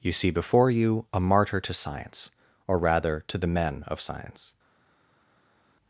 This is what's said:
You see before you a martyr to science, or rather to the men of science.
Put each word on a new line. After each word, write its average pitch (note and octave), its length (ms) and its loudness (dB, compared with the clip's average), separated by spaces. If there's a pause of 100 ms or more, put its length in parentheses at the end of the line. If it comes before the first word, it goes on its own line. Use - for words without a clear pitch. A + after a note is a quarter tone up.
You F#2 100 0
see F2 200 2
before A#2+ 400 2
you A2+ 400 0
a F#2+ 80 0
martyr G2 400 4
to - 140 -6
science, - 580 -8 (360)
or F#2+ 100 2
rather E2 500 2
to - 100 -8
the F2+ 100 -2
men E2 380 -2
of D#2 140 -8
science. - 540 -10 (1400)